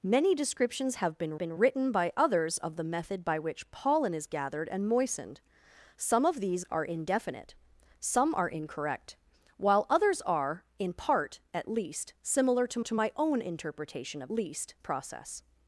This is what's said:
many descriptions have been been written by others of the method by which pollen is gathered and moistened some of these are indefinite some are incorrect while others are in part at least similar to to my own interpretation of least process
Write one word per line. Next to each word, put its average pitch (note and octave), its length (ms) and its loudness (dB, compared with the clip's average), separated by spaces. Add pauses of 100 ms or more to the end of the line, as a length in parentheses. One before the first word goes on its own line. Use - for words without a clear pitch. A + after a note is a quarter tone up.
many C#4 300 4
descriptions C4 600 0
have D#3+ 240 -2
been D#3 200 -2
been E3 160 -4
written C4 400 2
by F3 240 2
others F3 400 2
of D#3+ 180 -6
the E3 80 -4
method E3+ 400 -4
by D#3 160 0
which - 320 -6
pollen C#4 420 2
is D#3 140 -6
gathered D3+ 400 -4
and G3 180 -2
moistened A3 540 0 (560)
some A#3+ 300 2
of D#4+ 160 2
these F3+ 280 -2
are D#3+ 140 0
indefinite E3 720 -4 (460)
some D4 340 2
are F3+ 140 2
incorrect D3+ 680 -6 (420)
while G3+ 320 6
others F#4 340 4
are D#3 420 0 (120)
in F3+ 160 -2
part F#3+ 460 0 (140)
at - 180 -4
least G3 500 -6
similar B3 460 2
to A#3+ 140 -4
to A3 140 -2
my G#3+ 200 0
own D4+ 260 2
interpretation D3+ 840 -8
of C#3+ 80 -10
least G#3 460 -6
process - 640 -8 (260)